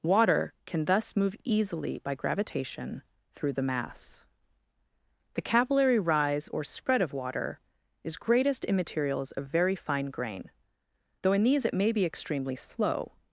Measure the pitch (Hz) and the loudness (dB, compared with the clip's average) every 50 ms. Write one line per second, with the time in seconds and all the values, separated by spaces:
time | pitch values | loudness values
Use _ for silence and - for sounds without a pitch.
0 | - 160 185 214 226 190 156 151 160 156 _ _ _ - - 160 151 165 185 214 | 4 4 6 6 6 6 4 2 0 -2 _ _ _ -4 -2 0 2 4 2 2
1 | - - - 196 196 196 190 - _ - 214 214 214 196 175 160 143 139 135 - | 2 0 0 0 0 0 -2 -4 _ 0 0 2 0 0 -4 -4 -4 -4 -4 -4
2 | _ 143 139 - - 151 147 190 214 - - 135 131 - - - 127 131 - 135 | _ -6 -4 -2 -2 0 0 0 -2 -2 -2 -4 -4 -4 -8 -8 -8 -8 -8 -10
3 | - _ _ _ _ _ _ - - 143 127 135 135 131 131 123 - - - - | -12 _ _ _ _ _ _ -4 -2 -2 0 0 0 0 0 -2 -4 -6 -10 -14
4 | - - - - _ _ _ _ _ _ _ _ _ _ _ _ _ _ _ _ | -14 -14 -14 -16 _ _ _ _ _ _ _ _ _ _ _ _ _ _ _ _
5 | _ _ _ _ _ _ _ - - - - 233 254 247 277 269 269 262 247 220 | _ _ _ _ _ _ _ -8 -4 2 2 2 4 4 2 4 4 4 4 4
6 | 170 165 156 151 147 143 143 147 - - - 151 147 - - - _ - 262 240 | 4 2 2 2 2 2 0 -2 -4 -4 -6 -6 -6 -6 -10 -6 _ 0 2 2
7 | 185 135 143 135 127 127 - 131 - 143 151 _ _ _ _ _ _ _ _ _ | 0 -2 -2 -6 -6 -4 -4 -4 -6 -6 -8 _ _ _ _ _ _ _ _ _
8 | - - 160 - - - 233 254 262 277 269 - - - 196 190 170 - - 156 | -8 -8 -8 -6 0 2 2 4 4 2 0 0 -2 0 0 0 0 -2 -2 -2
9 | 147 139 139 139 135 - - - 139 135 147 165 180 185 190 185 - - 143 139 | 0 0 0 -2 -4 -4 -6 -8 -8 -2 0 2 2 2 0 -2 -2 -2 -2 0
10 | 139 139 - - 123 113 101 95 - - _ _ _ _ _ _ _ _ _ _ | -2 -4 -4 -6 -6 -6 -6 -8 -12 -14 _ _ _ _ _ _ _ _ _ _
11 | _ _ _ _ - 190 196 196 214 247 277 285 247 - - 180 196 226 220 214 | _ _ _ _ 2 2 4 4 4 4 2 2 2 0 0 2 2 2 2 2
12 | 185 165 - - - - 151 139 131 135 131 - - - - - 220 170 - - | 0 0 -2 -6 -6 -4 -2 -2 -2 -4 -6 -6 -8 -12 -2 0 0 0 0 -2
13 | - - - _ _ _ | -4 -6 -10 _ _ _